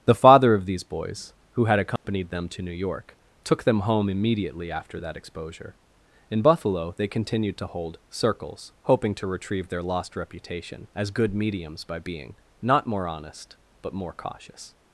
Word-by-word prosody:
The 120 - +7
father 130 -3 +11
of 95 -3 -2
these 95 -2 -4
boys, - - -9 0.2
who 120 - +2
had 105 -2 +5
accompanied 100 -4 -3
them 85 -1 -5
to 95 +1 -9
New 90 - -7
York, 90 +2 -7 0.3
took - - +1
them 105 - +4
home 105 -1 +2
immediately 95 -4 -2
after 80 - -8
that - - -9
exposure. 80 0 -13 0.6
In 110 0 +1
Buffalo, 105 - +3
they 105 0 -1
continued 110 -2 -2
to - - -7
hold 85 -1 -8
"circles," - - -3
hoping 115 -6 +3
to 100 - -6
retrieve 95 0 -5
their 90 -1 -5
lost 90 0 -4
reputation 85 -1 -10
as 105 0 -3
good 110 -2 0
mediums 100 -7 -4
by 85 0 -8
being, 80 -3 -11 0.3
not 130 +3 +4
more 100 -6 -2
honest, 75 -2 -11 0.2
but - - -8
more 90 -3 -8
cautious. - - -13
95 Hz, 175 wpm, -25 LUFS, 85-110 Hz, 0.6 s, father